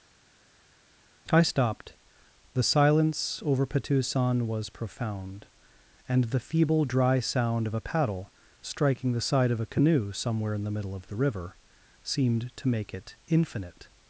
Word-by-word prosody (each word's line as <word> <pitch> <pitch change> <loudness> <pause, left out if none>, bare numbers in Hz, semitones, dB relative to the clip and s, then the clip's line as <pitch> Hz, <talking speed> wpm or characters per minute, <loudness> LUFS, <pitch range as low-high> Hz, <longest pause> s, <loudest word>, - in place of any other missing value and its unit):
'I 165 +1 +8
stopped; 125 -9 -1 0.6
the 125 - +2
silence 150 +3 +3
over 135 -2 +1
Patusan 130 -3 0
was 110 -1 -4
profound, 100 -4 -8 0.6
and 125 -1 +2
the 125 +3 -1
feeble 160 +3 +2
dry 130 0 +2
sound 115 -2 0
of 110 - -5
a 115 - -1
paddle 100 - -3 0.3
striking 135 -3 0
the 120 -1 -1
side 130 -1 +2
of 115 -1 -1
a 115 - -4
canoe 140 -8 +2
somewhere 110 0 -2
in 105 - -4
the 105 - -4
middle 100 -2 -5
of 95 0 -12
the 105 - -10
river 100 -8 -2 0.5
seemed 120 -3 0
to - - -5
make 110 -5 -1
it 95 - -12
infinite. 145 - -1
120 Hz, 145 wpm, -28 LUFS, 105-140 Hz, 0.6 s, I